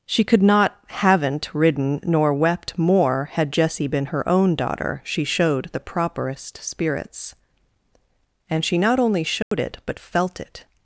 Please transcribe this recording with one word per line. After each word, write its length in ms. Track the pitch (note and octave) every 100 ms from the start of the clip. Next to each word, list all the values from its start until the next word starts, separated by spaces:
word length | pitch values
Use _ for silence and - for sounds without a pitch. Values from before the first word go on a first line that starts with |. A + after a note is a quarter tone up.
She 180 | - -
could 200 | G#3+ G#3+
not 340 | G3+ G#3 G3+ - _
haven't 640 | - G3 F#3 C#3 D3+ -
ridden 460 | D3+ D#3+ C#3+ C3+ C#3+
nor 300 | - E3 D3+
wept 440 | C#3+ D#3+ F3 - -
more 520 | E3 F#3+ C#3 C3 C#3+
had 180 | - D3
Jessie 360 | D3+ D#3+ - C#3+
been 200 | C#3 C#3+
her 200 | D3 -
own 280 | F#3 F#3+
daughter 460 | E3 B2 - - -
she 200 | - -
showed 460 | D3 - E3 C#3 -
the 80 | B2+
properest 800 | - F3+ E3+ - C3 C3 - -
spirits. 720 | - - D#3+ C#3 - - - - _ _ _ _ _ _ _ _ _ _ _
And 160 | D#3+
she 120 | - F3
not 220 | G#3 B3+
only 240 | A#3+ G3
showed 360 | D#3+ - - G3+
it, 180 | B2 -
but 140 | - -
felt 400 | - - F3+ -
it. 260 | - - - _